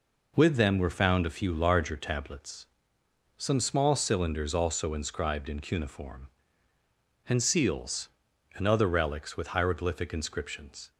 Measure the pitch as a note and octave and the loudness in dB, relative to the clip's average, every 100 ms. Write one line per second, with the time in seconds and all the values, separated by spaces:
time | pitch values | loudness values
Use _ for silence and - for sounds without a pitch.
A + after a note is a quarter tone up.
0 | _ _ _ - E3 C3 G#2 G2 F2+ - | _ _ _ 4 4 6 4 4 0 4
1 | F#2+ F#2 E2 - F#2+ D#2+ E2+ F2+ D#2+ D2+ | 4 4 2 -2 -4 2 4 4 2 -6
2 | - D2 C#2 C#2+ - - - _ _ _ | -6 -6 -8 -14 -14 -16 -20 _ _ _
3 | _ _ _ _ - C3+ - C#3 C#3+ C#3 | _ _ _ _ -2 0 2 2 2 2
4 | - G2+ E2+ D2+ D2 E2+ E2+ - D#2+ D2+ | 2 0 0 -2 -2 0 0 -2 -4 -4
5 | D2 - D#2+ D2 C#2+ D2 - F#2 D2 - | -6 -4 -4 -4 -6 -8 -4 -4 -4 -10
6 | C#2 A#1+ C2 _ _ _ _ _ _ _ | -14 -14 -18 _ _ _ _ _ _ _
7 | _ _ - B2 - F3+ A2+ C2+ B1 - | _ _ -2 0 2 2 2 -2 -6 -10
8 | - _ _ _ _ - G2 A2 G2 E2+ | -10 _ _ _ _ -2 2 4 4 2
9 | D#2 D2+ - - E2 F2+ F2+ E2+ F2 D#2+ | 0 -4 -8 -10 -4 0 0 0 -2 -4
10 | F2 E2 - - C#2+ - C#2+ - - | -6 -6 -6 -8 -8 -12 -14 -18 -20